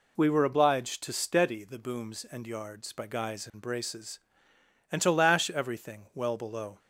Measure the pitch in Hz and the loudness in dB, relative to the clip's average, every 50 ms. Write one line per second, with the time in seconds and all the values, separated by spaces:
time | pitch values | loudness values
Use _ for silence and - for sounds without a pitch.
0 | _ _ _ - 156 151 151 151 143 135 123 147 151 147 139 131 123 - - - | _ _ _ 4 4 6 6 6 4 4 6 6 6 6 6 2 -2 -6 -10 -8
1 | - - 131 - - - - 175 175 - 117 107 104 101 135 117 113 127 123 120 | -8 -8 -4 -6 -4 2 4 4 4 4 0 -8 -8 -10 -12 -8 -6 -6 -4 -4
2 | 113 110 110 - - - 139 123 117 117 117 110 107 104 104 107 - - - - | -6 -8 -8 -10 -12 -10 -10 -10 -8 -6 -6 -6 -8 -10 -12 -12 -14 -12 -8 -10
3 | 110 107 123 120 110 110 110 101 - 113 - 107 104 120 120 120 117 - - 113 | -8 -6 -4 -4 -4 -4 -6 -8 -10 -12 -14 -10 -6 -4 -4 -4 -4 -6 -8 -10
4 | 110 - - - _ _ _ _ _ _ _ _ _ _ _ _ _ _ - 160 | -12 -14 -14 -16 _ _ _ _ _ _ _ _ _ _ _ _ _ _ -4 2
5 | - 185 165 160 160 165 170 165 - - 170 147 127 123 117 110 - 120 110 107 | 2 4 4 6 6 6 6 4 2 -2 -2 -4 -4 -4 -6 -8 -8 -14 -14 -14
6 | 104 - _ 135 123 120 117 110 120 110 110 113 107 101 101 _ _ | -18 -14 _ -4 -2 -2 -2 -2 -6 -6 -6 -6 -8 -8 -10 _ _